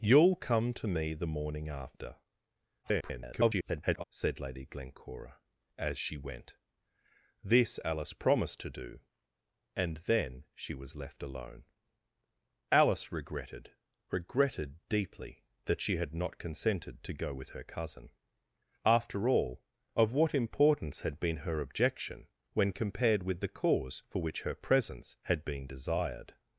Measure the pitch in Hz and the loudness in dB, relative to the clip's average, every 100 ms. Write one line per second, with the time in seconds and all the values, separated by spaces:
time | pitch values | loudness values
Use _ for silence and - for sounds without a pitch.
0 | 107 135 175 185 - 113 120 120 107 85 | 8 8 8 4 0 2 2 -2 0 0
1 | 80 80 82 76 76 76 76 71 65 _ | 0 -2 -2 -2 -2 -4 -4 -6 -8 _
2 | 64 - _ _ _ _ _ _ - 98 | -12 -12 _ _ _ _ _ _ -2 -2
3 | - 64 62 - 117 107 - 76 - 85 | -2 -8 -8 2 2 2 -2 -2 0 -2
4 | - - 80 71 67 65 67 71 65 - | -4 -2 -2 -2 -6 -8 -8 -8 -10 -12
5 | - 62 60 - _ _ _ - 76 73 | -12 -12 -12 -18 _ _ _ -4 -4 -2
6 | - 73 69 62 - _ _ _ _ _ | -6 -6 -8 -8 -14 _ _ _ _ _
7 | _ _ _ _ 95 123 117 - 82 80 | _ _ _ _ 4 4 4 -2 -2 -2
8 | 76 - 127 139 82 - 80 69 62 57 | -4 -2 2 2 2 -4 -8 -8 -10 -12
9 | _ _ _ _ _ _ _ - 87 80 | _ _ _ _ _ _ _ -2 -2 -2
10 | - 113 69 64 - - - 69 67 73 | 0 0 0 -8 -16 -14 -8 -8 -8 -10
11 | 67 - 71 67 58 57 - _ _ _ | -10 -8 -8 -8 -10 -14 -20 _ _ _
12 | _ _ _ _ _ _ _ 143 143 95 | _ _ _ _ _ _ _ 4 4 2
13 | - 82 73 73 64 60 - _ _ _ | -2 -6 -4 -8 -8 -14 -16 _ _ _
14 | _ 95 85 127 139 - 73 76 _ 107 | _ -4 -2 0 2 0 -8 -10 _ 0
15 | 95 - 60 - _ _ - 87 - 85 | 0 -8 -14 -14 _ _ -2 -2 0 -2
16 | 80 80 87 - 85 - 110 95 - - | -2 -2 -4 -4 -8 0 0 0 -4 -10
17 | - 73 80 67 65 65 62 - 82 - | -10 -6 -4 -6 -8 -10 -8 -6 -6 -8
18 | 58 _ _ _ _ _ _ _ 110 117 | -18 _ _ _ _ _ _ _ 4 4
19 | - 104 117 120 67 62 _ _ _ - | 2 -2 2 2 2 -6 _ _ _ 2
20 | 110 131 160 143 117 - 147 147 76 - | 4 4 2 2 -2 6 6 6 -2 -4
21 | 82 73 85 76 82 78 71 - 127 - | -4 0 -2 -2 -2 -2 -4 0 0 0
22 | - 55 53 _ _ 107 101 - 104 - | -10 -10 -16 _ _ 0 0 0 -4 2
23 | 120 107 92 90 95 - - 110 65 - | 2 2 0 -2 -4 0 2 2 0 -10
24 | _ 95 80 - 76 71 - 135 - 62 | _ -2 -2 -2 -6 -6 2 2 2 -8
25 | - - - 85 73 69 67 67 76 85 | -12 -14 -2 0 0 -6 -6 -8 -2 0
26 | 82 58 55 _ _ | -2 -6 -14 _ _